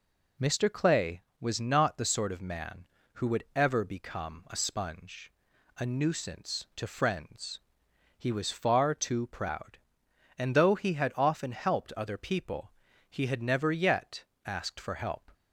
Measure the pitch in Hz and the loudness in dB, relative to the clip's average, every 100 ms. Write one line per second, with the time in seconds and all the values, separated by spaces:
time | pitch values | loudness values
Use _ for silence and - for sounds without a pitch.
0 | _ _ _ _ 135 - 202 - 185 135 | _ _ _ _ -2 2 0 4 6 6
1 | 85 87 _ _ 117 107 117 143 151 - | 4 -6 _ _ -4 -2 2 4 4 0
2 | 117 - 101 90 92 82 78 90 - _ | -2 0 -2 -4 -6 -6 -8 -12 -20 _
3 | _ - 123 113 - 143 143 127 101 92 | _ -4 0 0 -2 2 2 2 -2 -8
4 | - 95 80 - - - - - 90 85 | -8 -8 -8 -10 -10 -6 -4 -4 -6 -8
5 | 92 - - _ _ _ _ - 123 127 | -14 -16 -18 _ _ _ _ -6 -4 0
6 | 151 165 - 82 - - - - 113 - | 0 0 -8 -12 -10 -10 -10 -10 -10 0
7 | 127 87 76 - - - _ _ _ _ | 0 0 -10 -16 -14 -14 _ _ _ _
8 | _ _ 123 104 95 - 117 123 143 151 | _ _ -2 -2 -4 0 4 4 4 0
9 | - 117 117 - 90 76 - - _ _ | -2 -2 -2 -6 -6 -6 -10 -20 _ _
10 | _ _ _ - 127 127 180 202 196 151 | _ _ _ -6 4 6 6 4 0 0
11 | 135 - 143 156 131 117 190 135 - - | -2 4 2 2 -8 -2 0 0 -2 -8
12 | 104 101 - 185 - 73 - _ _ _ | -6 -6 -2 -2 -2 -8 -8 _ _ _
13 | _ - 131 127 117 135 156 160 185 123 | _ -4 -2 -2 0 2 2 2 2 2
14 | - - _ _ - 95 - - - 92 | -2 -18 _ _ -8 -6 -6 -8 -8 -4
15 | 110 - - _ _ | -4 -6 -10 _ _